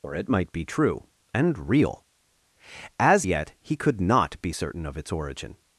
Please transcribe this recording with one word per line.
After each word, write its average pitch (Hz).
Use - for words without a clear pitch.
Or 71
it 95
might 92
be 85
true 110
and 123
real; 117
as 160
yet 82
he -
could 123
not 92
be 85
certain 80
of 69
its 76
origin. 69